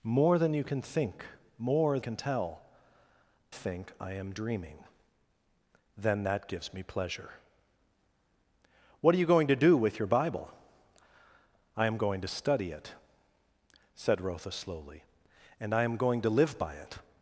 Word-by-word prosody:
"More 140 +10 +5
than 165 -2 +3
you 145 -1 0
can 135 -1 -4
think - - -4 0.3
more 140 +4 +2
can 120 -2 -6
tell. 115 - -4 0.9
think 95 0 -8
I 95 0 -8
am 95 0 -8
dreaming!" 110 -5 -7 1.1
"Then 105 -1 0
that 100 +1 -2
gives 95 -1 -8
me 95 - -9
pleasure. 95 -1 -6 1.7
What 165 +3 +8
are - - +3
you 180 - +3
going 165 -4 +6
to 140 - +7
do 160 +7 +8
with 110 -2 +1
your 110 - -1
Bible?" - - +1 1.3
"I 110 +1 +3
am 110 0 -1
going 100 -3 -1
to 95 - -6
study 115 -4 -1
it" 75 -1 -13 1.0
said - - +1
Rotha 90 -4 -6
slowly; 75 -2 -10 0.6
"and 110 0 -3
I 115 - +4
am 115 -1 -1
going 125 -1 +1
to 115 - +2
live 145 +6 +3
by - - -5
it." - - -14
110 Hz, 150 wpm, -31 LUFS, 95-140 Hz, 1.7 s, What